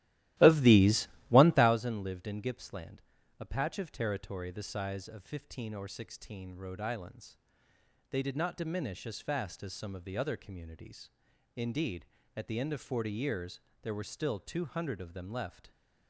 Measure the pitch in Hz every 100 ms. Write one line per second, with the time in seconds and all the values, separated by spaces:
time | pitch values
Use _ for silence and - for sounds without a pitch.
0 | _ _ _ _ 160 156 123 104 98 107
1 | - - - 123 165 156 117 117 120 110
2 | 95 92 107 104 117 120 - 95 82 95
3 | - _ _ _ 110 131 151 - 175 -
4 | 113 98 - 98 90 90 101 107 98 98
5 | 95 104 - 147 - - 110 107 98 -
6 | 110 - - 101 92 90 95 92 110 113
7 | 90 - - - _ _ _ _ _ _
8 | _ 135 135 131 170 - 160 180 123 90
9 | 117 - - 143 95 - 98 - 104 95
10 | 90 98 143 117 - 92 82 80 87 110
11 | - _ _ _ _ - 117 120 151 87
12 | - _ _ - - 110 147 147 - 123
13 | 110 104 143 101 87 - _ _ 117 104
14 | 104 - 151 104 - 170 165 170 165 95
15 | 87 90 90 123 90 - - _ _ _